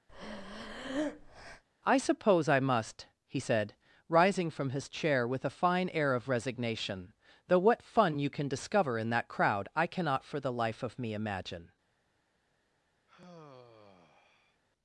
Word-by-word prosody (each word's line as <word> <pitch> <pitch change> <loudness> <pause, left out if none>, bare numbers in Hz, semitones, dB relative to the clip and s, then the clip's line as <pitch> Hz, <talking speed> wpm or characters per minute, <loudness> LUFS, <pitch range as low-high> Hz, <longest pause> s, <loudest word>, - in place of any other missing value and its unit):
"I 255 - +6
suppose 205 - +3
I 140 -3 +6
must," 120 -4 -1 0.2
he 140 - -4
said, 110 -5 -1 0.3
rising 175 0 +4
from 145 -3 -4
his 135 +1 -6
chair 140 -7 +1
with 130 +1 -4
a 145 - -1
fine 180 +3 +1
air 150 -6 +1
of 125 +1 -3
resignation. 115 -6 -4 0.3
"Though 180 0 +6
what 230 +5 +5
fun 185 -11 +2
you 145 0 0
can 140 +3 -5
discover 135 - 0
in 110 0 -3
that 120 -1 0
crowd 100 -1 +1
I 160 +2 +3
cannot 160 -7 -2
for 150 - -7
the 135 -2 -3
life 115 0 -3
of 120 -3 -7
me 115 -4 -5
imagine." 95 -5 -7
135 Hz, 135 wpm, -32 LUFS, 115-165 Hz, 0.3 s, I